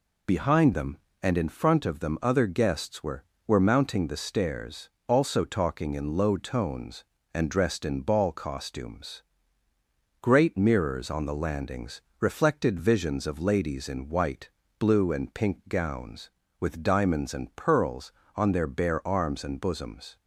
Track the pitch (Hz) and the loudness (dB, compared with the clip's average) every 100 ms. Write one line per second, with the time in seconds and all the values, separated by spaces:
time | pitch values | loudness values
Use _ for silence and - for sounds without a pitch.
0 | _ _ - 85 135 156 151 85 69 71 | _ _ -2 0 2 4 4 2 -6 -10
1 | _ _ 95 87 82 - 160 160 95 78 | _ _ 0 0 0 0 2 2 0 -4
2 | 78 80 120 131 110 87 110 78 - - | -4 -2 0 2 2 2 0 0 -6 -8
3 | 76 65 _ _ - 104 95 127 135 101 | -8 -8 _ _ 2 4 6 4 2 -2
4 | 78 73 - 113 85 64 58 - - _ | -2 -4 -4 -2 -2 -4 -10 -14 -20 _
5 | - 123 135 117 82 - 85 - 78 71 | 0 2 2 0 0 0 -2 0 -4 -2
6 | 73 80 104 95 - 123 90 64 58 - | -2 0 2 0 -2 -2 -2 -4 -10 -16
7 | _ _ _ 80 80 90 85 - 76 69 | _ _ _ -2 0 2 0 0 -4 -4
8 | 67 107 95 - - 67 - 73 58 57 | 0 2 0 -2 -8 -8 -10 -12 -12 -14
9 | 71 - _ _ _ _ _ _ _ _ | -16 -18 _ _ _ _ _ _ _ _
10 | _ _ 120 135 165 - 104 113 76 64 | _ _ 4 6 4 4 4 4 2 -4
11 | - 76 71 73 80 71 69 62 58 - | -4 -4 -4 -2 -2 -4 -6 -10 -12 -16
12 | _ _ 104 - 156 - 127 87 90 113 | _ _ -4 2 0 2 -2 0 2 2
13 | 82 69 78 73 90 104 78 67 71 65 | 0 -2 -4 -2 0 2 0 -6 -8 -10
14 | 67 85 80 65 - _ _ _ 107 107 | -4 -2 -2 -4 -16 _ _ _ 4 4
15 | 90 71 67 - 104 87 - 95 82 65 | 4 0 -4 -2 -2 -2 -4 -2 -2 -6
16 | 58 - - _ _ _ 87 85 80 95 | -10 -16 -20 _ _ _ -6 -2 2 4
17 | 98 78 69 69 62 - - 151 76 62 | 4 2 -2 -6 -8 -6 2 2 2 -4
18 | - _ _ - 104 90 78 69 87 80 | -14 _ _ 0 2 2 0 0 0 0
19 | - 98 80 69 73 67 95 82 62 53 | -2 -2 -2 -4 -6 -4 -4 -4 -10 -14
20 | - - | -20 -20